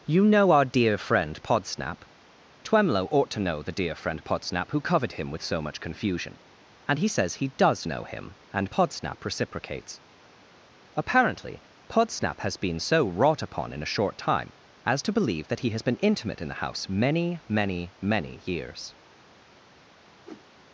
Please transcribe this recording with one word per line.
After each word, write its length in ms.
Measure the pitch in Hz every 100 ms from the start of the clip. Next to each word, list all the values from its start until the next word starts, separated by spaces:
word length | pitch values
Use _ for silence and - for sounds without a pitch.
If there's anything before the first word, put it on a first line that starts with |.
You 220 | - 165
know 240 | 208 208 196
our 160 | 147
dear 320 | 131 127 113 104
friend 440 | - 110 78 78
Podsnap?' 600 | - 117 98 - 69 - - - - - - -
Twemlow 440 | - 220 196 98 92
ought 180 | 139 147
to 80 | 110
know 220 | 92 76
the 100 | 73
dear 220 | 87 87
friend 300 | 76 85 80
Podsnap 480 | - 87 - 90 90
who 100 | 151
covered 300 | - 170 120
him 160 | - 73
with 140 | 78
so 180 | - 85
much 180 | 76 -
confusion, 580 | 85 80 104 85 - - - - - - -
and 100 | 143
he 100 | 208
says 280 | - 90
he 140 | - 139
does 380 | - 180 117
know 200 | 87 64
him, 320 | - 55 50 - -
and 180 | 101 98
Podsnap 560 | - 170 - 69 -
reciprocates. 760 | 104 - 117 85 - 67 - - - - - - - - - - - -
Apparently, 680 | - 254 220 90 - - - - -
Podsnap 520 | 226 226 - 90 71
has 160 | 104 -
been 240 | 95 82
so 260 | - 160 110
wrought 340 | 87 139 156
upon 320 | 98 - 60
in 100 | 67
a 100 | 76
short 260 | - 98 -
time, 320 | - 104 - - - -
as 160 | - 139
to 100 | -
believe 340 | 214 151 80 76
that 140 | 117
he 100 | 123
has 120 | 110
been 140 | 127 120
intimate 440 | 208 208 98 -
in 80 | 76
the 60 |
house 340 | 69 71 - -
many, 500 | 95 131 165 170 170 -
many, 460 | 107 98 90 87 -
many 400 | 98 98 69 62
years. 520 | - 85 62 - - - - - - - - - - - _ _ - - - - - - -